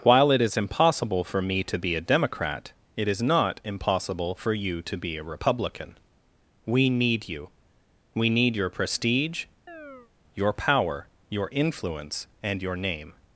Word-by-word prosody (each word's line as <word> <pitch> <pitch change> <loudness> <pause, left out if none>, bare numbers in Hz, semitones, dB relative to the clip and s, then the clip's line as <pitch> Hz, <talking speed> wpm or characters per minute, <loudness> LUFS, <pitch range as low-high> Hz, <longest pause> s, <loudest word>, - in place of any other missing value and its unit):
While 130 +4 +8
it 130 -2 +6
is 115 -4 +1
impossible 110 - +2
for 95 +1 -2
me 95 0 0
to - - -3
be 90 -1 -1
a 80 - -1
Democrat 85 - 0 0.3
it 105 -1 -1
is 100 +1 0
not 165 +8 +2
impossible 95 -3 -2
for 110 - -2
you 100 -6 -3
to 95 +3 -6
be 85 -2 -5
a 80 - -8
Republican. 80 -1 -3 0.7
We 130 +3 +4
need 120 -4 +1
you. 75 -4 -8 0.7
We 115 0 +3
need 120 +1 +4
your 95 -3 0
prestige, 130 - 0 0.9
your 105 +1 +1
power, - - +1 0.2
your 100 -2 -3
influence, 95 - -3 0.2
and 100 -3 -3
your 95 -1 -3
name. 90 -5 -4
100 Hz, 155 wpm, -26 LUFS, 90-120 Hz, 0.9 s, While